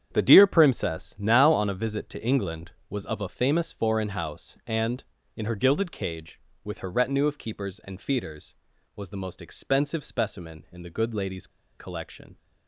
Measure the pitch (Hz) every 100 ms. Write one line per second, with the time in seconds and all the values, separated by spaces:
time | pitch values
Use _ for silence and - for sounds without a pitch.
0 | _ 110 98 175 202 - 151 120 95 80
1 | - - 101 120 147 120 101 92 110 104
2 | - 107 117 135 92 80 82 - _ 104
3 | 95 104 98 - 127 165 160 - 113 110
4 | 104 98 80 73 - - - 110 113 127
5 | - _ _ - 110 104 151 151 185 -
6 | 92 82 80 - _ _ 104 101 95 98
7 | 120 139 147 - - 101 98 92 - 95
8 | - 135 90 78 - _ _ _ _ -
9 | 98 101 95 - 82 - - 135 143 156
10 | - - 110 - 82 82 - 90 87 82
11 | 117 110 98 92 - _ _ _ - 85
12 | 82 - 82 - _ _